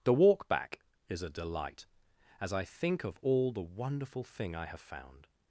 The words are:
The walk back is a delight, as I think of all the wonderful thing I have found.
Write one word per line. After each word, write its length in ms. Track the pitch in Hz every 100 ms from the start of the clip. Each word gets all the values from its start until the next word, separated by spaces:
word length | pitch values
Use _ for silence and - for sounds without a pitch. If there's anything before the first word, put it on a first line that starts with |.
The 100 | -
walk 340 | 127 196 190 -
back 320 | 73 - - _ _ _
is 120 | 87
a 80 | 87
delight, 560 | 78 82 82 71 - - _ _ _ _ -
as 120 | 95
I 120 | 98
think 400 | 92 - 170 180
of 160 | 104 -
all 300 | 135 131 127
the 100 | 107
wonderful 640 | 85 95 127 143 135 131
thing 320 | 123 - 98
I 100 | 82
have 140 | 80 82
found. 480 | - 73 67 67 - _ _